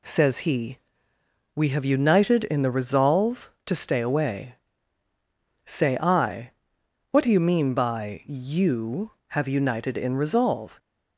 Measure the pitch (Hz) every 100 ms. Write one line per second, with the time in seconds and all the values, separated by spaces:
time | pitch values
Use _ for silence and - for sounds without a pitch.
0 | - - 143 127 170 127 117 135 _ _
1 | _ _ _ _ _ - 151 143 135 135
2 | 143 185 202 240 - 147 135 127 123 139
3 | 135 175 220 247 - _ - 170 - 127
4 | 120 143 143 98 127 - _ _ _ _
5 | _ _ _ _ _ _ - - 147 127
6 | 170 180 117 92 123 _ _ _ _ _
7 | _ 285 254 196 170 175 139 127 120 113
8 | 104 98 - 131 127 160 190 120 113 139
9 | 220 _ _ 147 131 139 139 113 131 123
10 | 123 131 151 226 247 113 110 - _ _
11 | _